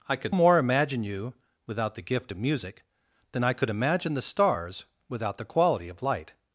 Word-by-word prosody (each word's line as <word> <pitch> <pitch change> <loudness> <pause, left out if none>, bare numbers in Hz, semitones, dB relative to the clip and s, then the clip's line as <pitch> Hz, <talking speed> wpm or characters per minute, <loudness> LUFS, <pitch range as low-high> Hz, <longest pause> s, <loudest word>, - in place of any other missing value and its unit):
I 135 - +1
could 135 +10 -4
more 175 -1 +8
imagine 135 -3 +2
you 100 +5 -7 0.3
without 110 -1 -3
the 115 - -11
gift 125 -3 -3
of 100 - -9
music 120 -5 -3 0.5
than 125 -1 -1
I 125 - +4
could 125 - -1
imagine 150 - 0
the 130 - -2
stars 100 - 0 0.2
without 115 -5 -5
the 120 - -7
quality 165 - +2
of 90 +5 -16
light. 130 - -3
125 Hz, 190 wpm, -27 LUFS, 105-145 Hz, 0.5 s, more